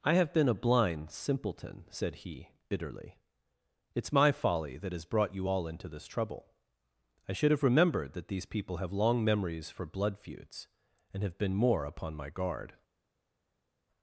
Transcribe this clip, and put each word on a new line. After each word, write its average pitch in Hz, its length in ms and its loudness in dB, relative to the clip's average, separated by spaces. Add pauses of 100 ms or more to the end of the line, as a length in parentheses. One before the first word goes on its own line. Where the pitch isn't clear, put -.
"I 156 120 4
have 175 180 2
been 151 160 4
a 113 60 2
blind 92 560 2
simpleton," - 760 -4
said 85 280 -4
he, 76 360 -14 (160)
bitterly, 73 500 -6 (760)
"It's - 180 -4
my 147 200 6
folly 80 460 0
that 87 160 -4
has 85 120 -6
brought 107 300 2
you 95 120 -2
all 95 220 0
into 80 220 -8
this 76 180 -12
trouble. - 460 -6 (720)
I 98 60 -4
should 147 180 2
have 147 120 2
remembered 127 500 4
that 87 160 -8
these 92 160 -4
people 92 320 -4
have 90 160 -4
long 110 320 2
memories 92 440 0
for - 160 -8
blood 95 320 -2
feuds, - 520 -14 (440)
and 98 80 -4
have 95 160 -4
been 95 160 0
more 104 300 4
upon 78 320 -6
my 73 140 -8
guard." 78 480 -6 (1300)